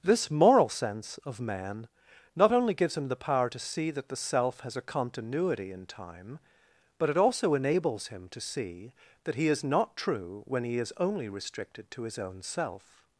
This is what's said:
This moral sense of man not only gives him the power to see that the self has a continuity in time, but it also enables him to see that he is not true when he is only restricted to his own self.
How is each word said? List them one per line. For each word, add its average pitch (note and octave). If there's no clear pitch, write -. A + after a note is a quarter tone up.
This G#3
moral E3+
sense G#2+
of A#2+
man G#2
not G#3
only A#3+
gives -
him C#3
the B2+
power B2+
to A#2+
see D#3+
that C#3
the B2+
self B2+
has B2
a B2
continuity B2
in F#2
time, F#2
but D3+
it C#3+
also F3+
enables C#3
him F#2
to -
see G2+
that D3
he D#3
is D3
not D3
true G#2
when B2+
he A#2+
is A#2
only F3+
restricted G2+
to B2
his A2+
own F#2+
self. G#2